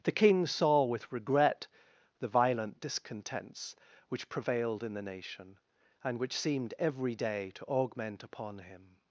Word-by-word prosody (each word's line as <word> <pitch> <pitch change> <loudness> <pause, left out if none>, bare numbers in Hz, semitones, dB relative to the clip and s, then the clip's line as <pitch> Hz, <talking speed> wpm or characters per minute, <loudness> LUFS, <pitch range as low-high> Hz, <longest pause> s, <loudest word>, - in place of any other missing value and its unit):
The - - +2
king 195 -4 +7
saw 150 -2 +5
with 120 -4 -3
regret 135 +4 +3 0.5
the - - -3
violent 120 -4 +3
discontents 125 -7 -7 0.3
which - - -6
prevailed 120 -3 -1
in 115 -2 -5
the 105 - -6
nation, 95 0 -11 0.5
and 125 -3 -2
which 130 +1 -2
seemed 135 -7 -1
every 130 -7 0
day 105 -4 -3
to - - -12
augment 120 -6 -2
upon 105 -3 -11
him. 95 0 -20
120 Hz, 145 wpm, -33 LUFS, 105-135 Hz, 0.5 s, king